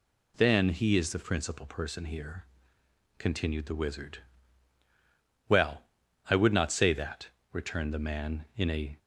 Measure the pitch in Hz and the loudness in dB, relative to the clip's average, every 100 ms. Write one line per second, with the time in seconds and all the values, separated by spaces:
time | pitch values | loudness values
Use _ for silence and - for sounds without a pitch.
0 | _ _ _ - 117 107 92 82 110 101 | _ _ _ 2 4 6 4 2 2 2
1 | 78 87 - 85 76 76 71 - 78 - | 2 -6 -4 -4 -4 -10 -12 -8 -8 -8
2 | 82 80 76 90 - _ _ _ _ _ | -8 -8 -10 -14 -18 _ _ _ _ _
3 | _ _ 95 82 85 78 76 78 76 71 | _ _ -2 0 -2 -4 -6 -4 -4 -4
4 | 71 - - _ _ _ _ _ _ _ | -14 -16 -20 _ _ _ _ _ _ _
5 | _ _ _ _ _ 101 76 73 _ _ | _ _ _ _ _ 4 4 -4 _ _
6 | _ _ - 98 110 101 80 - 95 76 | _ _ 0 4 6 4 0 4 4 4
7 | 73 - - _ _ 87 - 82 76 78 | -4 -10 -18 _ _ -10 -6 -4 -4 -4
8 | 76 76 76 78 76 - 87 78 73 73 | -4 -4 -4 -6 -8 -4 -2 -2 -6 -10